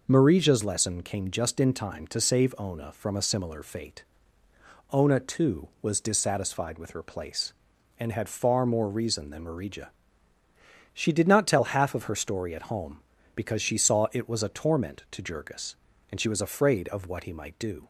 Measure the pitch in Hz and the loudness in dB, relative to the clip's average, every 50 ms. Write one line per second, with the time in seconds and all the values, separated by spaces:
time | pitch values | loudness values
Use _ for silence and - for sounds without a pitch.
0 | _ - 131 135 135 147 175 190 147 151 135 113 101 104 90 87 - 98 87 87 | _ 6 8 8 8 8 8 6 6 6 4 4 2 -2 0 0 -2 -2 -2 -6
1 | 87 - - 104 95 92 92 113 117 120 - - 135 131 127 - 113 95 - 78 | -8 -6 -6 -6 -4 -4 -2 0 -2 0 2 2 2 2 2 0 -4 -6 -6 -10
2 | 80 - - 117 - - 127 123 127 131 - - 104 95 87 80 67 69 - - | -12 -6 -4 -2 0 2 4 4 2 2 0 -4 -8 -8 -8 -8 -12 -14 -16 -6
3 | - 107 98 101 95 - - 104 90 82 76 76 71 - - 82 73 71 _ - | -6 -4 -2 -2 -2 -2 -2 -2 -4 -6 -10 -12 -14 -10 -12 -12 -12 -12 _ -20
4 | - _ _ _ _ _ _ _ _ _ _ _ _ - - - _ _ - 139 | -20 _ _ _ _ _ _ _ _ _ _ _ _ -20 -20 -20 _ _ 2 4
5 | 143 143 139 123 - - - - 170 143 92 76 71 - _ _ - 107 101 - | 6 6 4 2 0 -4 -4 0 0 0 0 -2 -8 -16 _ _ -4 -2 -2 -2
6 | _ 110 104 - - 110 98 98 95 - - - 87 80 78 80 82 - - 80 | _ 0 -2 0 0 0 -2 -2 -4 -4 -4 -6 -8 -8 -8 -12 -14 -12 -12 -12
7 | 78 - - 82 78 - - - - - _ _ _ _ _ _ _ _ _ _ | -12 -10 -12 -12 -12 -8 -6 -6 -8 -8 _ _ _ _ _ _ _ _ _ _
8 | 117 117 107 117 107 - - - - 123 123 127 127 123 117 113 110 101 101 113 | -6 -4 -2 -4 -4 -6 -6 0 2 4 4 4 2 2 2 2 0 0 -2 -2
9 | 117 113 110 - 73 71 71 82 82 82 82 85 95 101 - - - - _ _ | -2 -2 -2 -4 -6 -12 -12 -12 -10 -10 -10 -8 -8 -10 -10 -12 -14 -16 _ _
10 | _ _ _ _ _ _ _ _ _ _ _ _ _ - - - - _ _ - | _ _ _ _ _ _ _ _ _ _ _ _ _ -20 -20 -20 -20 _ _ -2
11 | - 170 151 160 165 180 196 214 180 - - 139 117 - - 135 139 139 - 117 | 0 2 4 4 6 6 6 6 6 4 4 4 4 4 4 2 2 2 0 -6
12 | - - 107 - - - 104 92 90 87 80 80 - - 120 101 82 71 76 - | -4 -4 -4 -4 -4 -4 -4 -4 -4 -4 -6 -10 -8 -6 -6 -6 -6 -8 -12 -16
13 | _ _ _ _ _ _ _ - 107 - 113 104 - - 117 104 - - 117 107 | _ _ _ _ _ _ _ -8 -4 -2 -2 -2 0 0 0 2 4 4 6 6
14 | 107 - - 127 110 - 117 110 107 98 _ - - 151 160 143 101 71 69 - | 4 2 0 -4 -4 -2 -2 -2 -2 -4 _ -2 2 2 2 2 0 -2 -8 -16
15 | - _ - - 92 - 85 76 - - - - - - - _ _ _ _ _ | -18 _ -14 -12 -10 -8 -8 -10 -10 -12 -14 -12 -12 -12 -14 _ _ _ _ _
16 | _ _ - 95 - 113 107 95 104 - - - 143 143 131 95 87 - - 101 | _ _ -6 -2 -2 -2 0 -2 -2 -4 0 2 4 4 4 2 -2 -6 -8 -8
17 | 90 87 90 85 - 92 82 78 73 73 - _ - 110 92 65 - | -8 -8 -10 -8 -8 -10 -12 -12 -12 -14 -10 _ -6 -6 -6 -8 -12